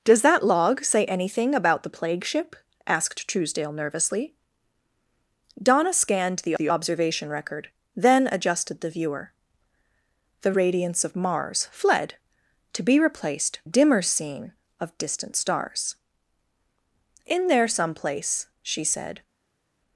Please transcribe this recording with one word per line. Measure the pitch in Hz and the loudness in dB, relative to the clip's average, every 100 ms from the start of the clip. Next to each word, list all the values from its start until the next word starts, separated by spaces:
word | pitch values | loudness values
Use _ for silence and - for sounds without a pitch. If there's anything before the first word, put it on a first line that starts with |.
"Does | - 220 | 6 6
that | 285 339 | 8 4
log | 196 170 175 269 | 4 4 2 2
say | - 220 | 0 0
anything | 196 185 185 - 240 | 0 -2 -4 -2 0
about | 277 175 160 | 2 2 0
the | - | -4
plague | - 165 175 | -8 -4 -4
ship?" | - 302 320 - _ _ - | -2 -4 -4 -16 _ _ -4
asked | 165 - - - | -2 -2 -6 -6
Truesdale | 196 151 - 151 | -4 -2 -4 -6
nervously. | 151 151 165 - 196 311 _ _ _ _ _ _ _ _ _ _ _ _ - | -6 -6 -4 -2 -4 -8 _ _ _ _ _ _ _ _ _ _ _ _ 0
Donna | 220 269 349 | 4 4 4
scanned | 359 - 190 180 185 | 0 0 0 0 -2
the | 170 | -4
the | 156 156 | -2 0
observation | 165 160 165 165 156 151 | 0 -2 -2 -2 -2 -6
record, | 147 - 151 - _ _ - | -8 -8 -12 -14 _ _ 0
then | 233 262 262 | 4 4 2
adjusted | 180 180 175 - 156 | 0 -2 -2 -6 -8
the | 165 | -8
viewer. | 165 160 143 - _ _ _ _ _ _ _ _ _ _ _ | -4 -4 -6 -12 _ _ _ _ _ _ _ _ _ _ _
The | 202 | 0
radiance | 190 180 180 175 170 | 2 2 2 -2 -4
of | 165 | -4
Mars | 180 180 156 - - - | -2 -2 -2 -4 -6 -6
fled, | - 403 330 151 - _ _ _ _ _ | 0 2 2 0 -12 _ _ _ _ _
to | - | -4
be | 190 277 | 4 4
replaced | 311 - 160 147 - - | 4 0 -6 -4 -6 -6
dimmer | - 226 302 220 | 0 4 6 4
scene | 170 - 151 139 180 _ _ _ | 2 -2 -4 -8 -12 _ _ _
of | 165 _ | -10 _
distant | 156 - 214 | -6 -6 -6
stars. | - - 160 - - - - _ _ _ _ _ _ _ _ _ _ _ _ | -4 -2 -2 -4 -8 -8 -10 _ _ _ _ _ _ _ _ _ _ _ _
"In | - 349 359 | -2 0 4
there | 254 226 | 4 2
someplace," | - 165 156 156 143 - - - _ | 0 -2 -2 -4 -4 -4 -6 -8 _
she | - - | -8 -4
said. | 156 - 80 - _ _ _ _ _ _ _ | -4 -4 -6 -12 _ _ _ _ _ _ _